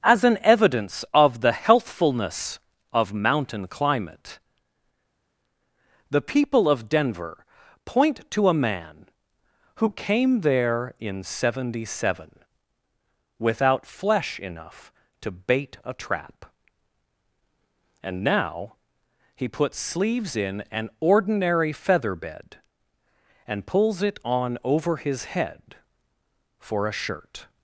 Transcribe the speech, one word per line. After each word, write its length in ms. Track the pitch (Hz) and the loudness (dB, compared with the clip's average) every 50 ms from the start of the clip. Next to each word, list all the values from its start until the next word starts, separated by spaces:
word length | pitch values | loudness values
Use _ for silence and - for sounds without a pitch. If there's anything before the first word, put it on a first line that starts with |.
| - | 6
As 200 | - 240 202 247 | 4 4 6 6
an 160 | 240 226 - | 4 4 4
evidence 640 | - 208 233 202 220 170 123 113 104 95 - - - - - | 6 6 6 6 6 4 4 0 -4 -4 -10 -14 -10 2 6
of 280 | 147 151 143 120 117 | 6 6 6 4 2
the 100 | 117 120 | 2 2
healthfulness 1040 | 110 - - - 226 247 - - - - 175 151 127 120 104 87 - - - - - - _ _ _ _ _ _ | 2 2 6 6 6 6 4 -4 -2 0 2 2 2 0 -2 -4 -4 -8 -10 -10 -12 -14 _ _ _ _ _ _
of 220 | - 117 110 95 101 | 0 0 0 0 -2
mountain 540 | 104 101 117 139 151 139 - - 104 95 | 0 2 2 2 2 -2 -4 -8 -10 -10
climate, 720 | 90 - - 143 143 143 120 95 80 - - _ - - - _ _ _ _ _ _ _ _ _ _ _ _ _ _ _ _ _ _ _ _ _ _ _ _ _ _ _ _ _ _ _ _ _ _ | -10 -6 -2 0 0 0 -2 -4 -8 -14 -18 _ -20 -20 -20 _ _ _ _ _ _ _ _ _ _ _ _ _ _ _ _ _ _ _ _ _ _ _ _ _ _ _ _ _ _ _ _ _ _
the 100 | 143 147 | 0 0
people 480 | - - - 285 285 - - 247 196 151 | 0 2 0 0 2 4 4 4 4 4
of 220 | 143 120 110 104 | 2 2 0 0
Denver 560 | 156 151 147 127 101 85 85 82 80 _ _ _ _ _ - - - _ _ | 0 0 0 0 -4 -6 -10 -12 -12 _ _ _ _ _ -20 -20 -20 _ _
point 440 | - - 247 285 320 262 - - _ | -2 2 2 2 2 0 -4 -12 _
to 140 | - 208 208 | -2 2 2
a 60 | 190 | 4
man 540 | 165 156 131 110 101 90 82 78 76 78 87 _ _ _ _ _ _ _ _ _ _ _ _ _ _ | 4 4 2 0 -2 -4 -8 -14 -20 -20 -20 _ _ _ _ _ _ _ _ _ _ _ _ _ _
who 120 | - 226 214 | -2 -2 -2
came 520 | - - - - 208 233 254 262 262 226 | -2 -6 -4 -2 0 2 2 2 2 2
there 520 | 165 151 135 127 120 120 117 117 123 123 - _ | 2 2 2 2 2 0 0 -2 -4 -8 -12 _
in 220 | 110 104 95 98 | -8 -6 -6 -6
seventy 680 | 92 - - - - 120 117 131 127 120 113 117 113 104 | -8 -10 -6 -2 -2 0 0 -2 -6 -6 -6 -6 -8 -8
seven 500 | - - 117 101 90 - 80 80 _ _ _ _ _ _ _ _ _ _ _ _ _ _ _ _ _ _ _ _ _ _ | -8 -2 -2 -2 -2 -2 -10 -20 _ _ _ _ _ _ _ _ _ _ _ _ _ _ _ _ _ _ _ _ _ _
without 480 | 113 113 113 - 135 131 131 - - | 0 0 0 4 4 2 2 2 -2
flesh 520 | - - - - 202 220 190 - - - - | -14 -14 -4 0 0 0 0 -2 -6 -10 -10
enough 540 | 98 92 85 82 80 82 - - - - _ _ _ _ _ _ | -10 -10 -10 -12 -14 -18 -20 -20 -20 -20 _ _ _ _ _ _
to 80 | - 107 | -10 -10
bait 480 | 90 92 - - 123 135 143 _ - - | -10 -8 -2 0 0 0 0 _ -18 -14
a 120 | _ 123 131 | _ -12 -12
trap, 500 | - - - 98 76 - - _ _ - - _ _ _ _ _ _ _ _ _ _ _ _ _ _ _ _ _ _ _ _ _ _ _ _ _ _ _ _ _ _ | -12 -6 -6 -6 -6 -6 -16 _ _ -20 -20 _ _ _ _ _ _ _ _ _ _ _ _ _ _ _ _ _ _ _ _ _ _ _ _ _ _ _ _ _ _
and 200 | - 95 92 92 | -10 -8 -6 -2
now 520 | 98 135 190 202 117 82 82 85 98 110 _ _ _ _ _ _ _ _ _ _ _ _ _ | -2 0 0 0 -2 -4 -6 -10 -12 -14 _ _ _ _ _ _ _ _ _ _ _ _ _
he 140 | - 131 | -8 -8
puts 320 | 117 - - 147 135 - - | -8 -2 -2 -2 -2 -2 -10
sleeves 560 | - - - 170 196 220 233 247 220 170 - | -12 -8 -4 -2 -2 -2 -2 -4 -6 -6 -4
in 300 | 113 101 95 98 104 - _ | -4 -4 -4 -6 -8 -10 _
an 200 | - 110 110 - _ _ | -8 -8 -8 -8 _ _
ordinary 720 | 160 165 196 214 185 196 214 202 185 175 175 165 160 156 | 2 4 4 4 4 0 -2 0 0 0 0 0 -2 -2
feather 460 | 147 - - - 185 160 117 104 92 | -4 -6 2 2 2 2 2 -2 -6
bed 400 | 82 - 82 78 - - _ - - _ _ _ _ _ _ _ _ _ _ _ _ _ _ _ _ _ | -6 -8 -12 -12 -14 -18 _ -20 -20 _ _ _ _ _ _ _ _ _ _ _ _ _ _ _ _ _
and 200 | - 107 101 - | -8 -8 -6 -6
pulls 360 | - - 190 214 220 208 170 | -2 0 2 2 2 0 -2
it 160 | 196 208 196 - - | -4 -4 -4 -6 -4
on 340 | 117 123 127 123 123 123 - - | -2 -2 0 0 -2 -4 -4 -2
over 320 | 123 143 160 156 170 165 | 0 0 0 0 -2 -4
his 280 | 139 - 147 135 123 - | -2 -4 -6 -6 -6 -8
head 520 | - - 180 - 78 - - _ - - _ _ _ _ _ _ _ _ _ _ _ _ _ _ _ _ _ | -8 -4 -4 -4 -4 -8 -16 _ -20 -20 _ _ _ _ _ _ _ _ _ _ _ _ _ _ _ _ _
for 300 | - - 110 104 101 107 | -10 -4 -4 -2 -2 -2
a 40 | |
shirt. 540 | 98 - - - 92 76 _ _ - - - _ _ _ | -4 -6 -6 -8 -8 -10 _ _ -20 -20 -20 _ _ _